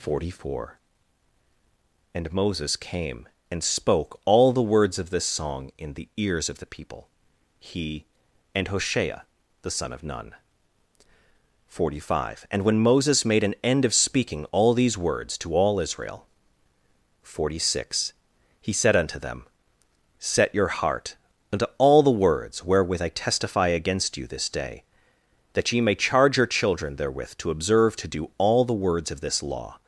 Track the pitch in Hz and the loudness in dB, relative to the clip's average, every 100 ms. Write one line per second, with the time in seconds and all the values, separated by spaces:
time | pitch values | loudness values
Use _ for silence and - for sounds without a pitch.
0 | - 71 85 - 69 64 57 - _ _ | -2 -4 -4 -8 -8 -8 -10 -16 _ _
1 | _ _ _ _ _ _ _ _ _ _ | _ _ _ _ _ _ _ _ _ _
2 | _ 87 80 92 101 80 73 - - 90 | _ -10 -4 0 0 0 -4 -6 -6 -6
3 | 78 58 - _ _ 87 - - - 90 | -6 -8 -16 _ _ -6 -4 -2 2 0
4 | 73 - - 110 131 127 110 107 104 95 | 0 -6 4 6 6 4 2 4 2 0
5 | 85 90 - - 76 67 67 _ 78 69 | -4 -4 -4 -4 -6 -8 -12 _ -12 -12
6 | - - 104 82 - 76 - - 71 - | -12 -4 -2 -2 -4 -8 -16 -16 -16 -18
7 | - _ _ _ _ _ - 90 78 76 | -20 _ _ _ _ _ -12 -8 -6 -8
8 | _ _ _ _ _ 95 90 98 - - | _ _ _ _ _ -6 -4 -4 -2 -2
9 | 85 - - _ _ _ 90 - 65 62 | -2 -6 -16 _ _ _ -8 -6 -8 -10
10 | 78 62 55 - _ _ _ _ _ _ | -10 -10 -14 -20 _ _ _ _ _ _
11 | _ _ _ _ _ _ _ - 80 73 | _ _ _ _ _ _ _ -2 -2 -2
12 | - 76 58 55 - 101 98 110 113 135 | -4 -2 -2 -10 -6 0 2 4 4 4
13 | 139 135 117 107 101 - 123 135 127 - | 4 0 2 2 2 -2 0 2 2 2
14 | - 139 120 76 76 92 113 120 123 101 | 0 0 -2 -6 -2 2 4 4 2 0
15 | 85 62 60 - 87 80 101 101 78 - | -2 -4 -8 -10 -2 2 2 0 -4 -6
16 | 53 - _ _ _ _ _ _ _ _ | -10 -12 _ _ _ _ _ _ _ _
17 | _ _ - - 76 78 - - - - | _ _ -14 -4 -4 -2 -4 -4 -4 -6
18 | - _ _ _ _ _ - 101 113 101 | -6 _ _ _ _ _ -6 0 4 4
19 | 76 69 65 62 - _ _ _ _ _ | 0 -6 -10 -12 -16 _ _ _ _ _
20 | _ _ - - 104 104 92 - 80 62 | _ _ -2 2 2 2 0 0 -2 -2
21 | - - _ _ _ 101 113 _ 135 147 | -8 -18 _ _ _ -4 -4 _ 8 8
22 | 139 113 92 69 57 - - 95 90 87 | 8 4 4 2 -4 -10 2 2 2 -2
23 | 85 - - - 104 104 90 85 90 95 | -4 -4 -4 -2 -2 0 2 2 0 -2
24 | - - 62 - - 76 65 53 _ _ | -4 -6 -10 -8 -6 -6 -8 -12 _ _
25 | _ _ _ _ _ - - 120 113 98 | _ _ _ _ _ -4 0 2 2 2
26 | - 131 139 131 117 - 110 85 76 71 | 2 6 6 4 0 2 0 0 -4 -4
27 | 71 65 60 - 87 78 82 110 113 - | -6 -6 -10 -6 -4 -4 2 4 4 2
28 | 85 78 78 - 98 120 123 110 95 85 | -8 -6 -8 0 4 4 2 0 0 0
29 | 80 71 73 - 71 64 55 - | -4 -6 -4 -4 -4 -8 -10 -18